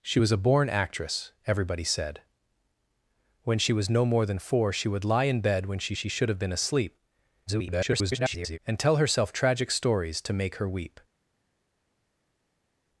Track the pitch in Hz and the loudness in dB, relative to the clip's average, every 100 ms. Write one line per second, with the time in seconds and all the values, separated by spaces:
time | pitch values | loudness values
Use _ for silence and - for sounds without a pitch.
0 | - 131 107 107 110 139 139 101 95 - | 2 2 4 4 4 4 4 2 0 -4
1 | 78 - - _ - 101 90 85 82 - | -6 -8 -10 _ -2 0 0 -4 -4 -4
2 | 76 73 _ _ _ _ _ _ _ _ | -4 -8 _ _ _ _ _ _ _ _
3 | _ _ _ _ 120 113 - 107 101 117 | _ _ _ _ -2 0 2 0 2 2
4 | 123 117 107 98 - 127 107 - 110 101 | 4 2 2 -2 0 2 2 0 -2 -2
5 | 104 113 139 123 104 95 95 98 - 101 | 2 2 2 0 2 0 -2 -6 -4 -6
6 | 104 - 117 95 98 90 - 143 101 _ | -4 -2 -2 0 -2 -2 0 0 -2 _
7 | _ _ _ _ - 107 92 90 - - | _ _ _ _ -4 -4 -2 -2 0 0
8 | 98 123 127 87 87 82 - 110 147 151 | 0 0 -2 -2 -8 -8 -6 0 2 2
9 | 147 - 104 - 131 123 127 - 127 104 | 2 2 0 0 0 0 -2 0 2 0
10 | 82 80 - 98 95 - 98 92 82 - | 0 -6 -4 -2 -2 -2 -4 -4 -8 -12
11 | _ _ _ _ _ _ _ _ _ _ | _ _ _ _ _ _ _ _ _ _
12 | _ _ _ _ _ _ _ _ _ _ | _ _ _ _ _ _ _ _ _ _